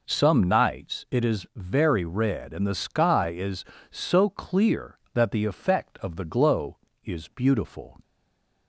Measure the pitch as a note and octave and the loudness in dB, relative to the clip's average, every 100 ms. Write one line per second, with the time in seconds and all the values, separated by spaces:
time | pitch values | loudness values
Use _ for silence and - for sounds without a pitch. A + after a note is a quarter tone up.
0 | - - D3 D3+ F2+ A2 A#2 C2 A#1+ - | -8 2 4 4 4 4 2 -2 -12 -14
1 | - B2 A#2 G#2+ - - F2+ B2+ D#3+ A2+ | -4 -2 0 -2 -6 -12 -4 0 2 2
2 | E2+ F#2+ A2 D2 B1 D#2+ G2 F#2 - - | 0 -2 -2 -2 -8 -4 -2 -2 -4 0
3 | F3 C3+ E2+ E2+ G2 F#2 - - - - | 2 2 0 -4 -6 -6 -12 -20 -20 -14
4 | - F3 G3+ - - F#3 G#3+ G2 B1 - | 2 2 2 -2 -2 2 2 0 -6 -20
5 | _ A#2+ A#2 G#2+ G#2+ - - F#3 - - | _ 0 0 2 -2 -2 0 0 -2 -10
6 | F#2+ E2 E2+ A#2 D3+ G#2 C#2+ - _ _ | -8 -6 -4 2 2 2 -4 -12 _ _
7 | - E2 - - C3 B2 F2 - A#1+ - | -8 -8 -8 -2 2 2 -2 -10 -16 -20
8 | _ _ _ _ _ _ | _ _ _ _ _ _